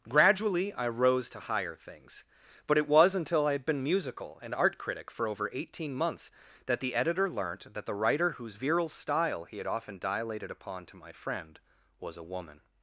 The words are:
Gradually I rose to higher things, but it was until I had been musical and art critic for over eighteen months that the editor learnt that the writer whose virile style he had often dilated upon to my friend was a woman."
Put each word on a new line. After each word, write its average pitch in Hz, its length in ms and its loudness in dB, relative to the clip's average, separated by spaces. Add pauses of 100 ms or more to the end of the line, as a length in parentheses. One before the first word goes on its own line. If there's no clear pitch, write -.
Gradually 185 640 4
I 120 140 -2
rose 123 420 4
to 110 100 -12
higher 95 360 -2
things, - 500 -18 (400)
but 147 120 4
it 151 100 2
was 156 260 8
until 165 320 0
I 147 60 2
had 139 140 -2
been 143 180 0
musical 139 580 -4
and 117 140 -6
art 170 240 2
critic 82 320 -6
for 117 160 -2
over 104 260 -2
eighteen 151 400 -6
months 143 380 -4 (340)
that 123 140 0
the 127 160 -4
editor 165 340 2
learnt 98 440 -4
that 107 120 -8
the 107 80 -2
writer 131 380 2
whose 113 240 -10
virile 151 360 0
style 147 560 -2
he 104 140 -10
had 95 80 -4
often 101 320 -4
dilated 101 540 -4
upon 92 340 -10
to 98 100 -18
my 85 140 -16
friend 82 480 -8 (400)
was 85 180 -8
a 85 60 -12
woman." 85 380 -10 (220)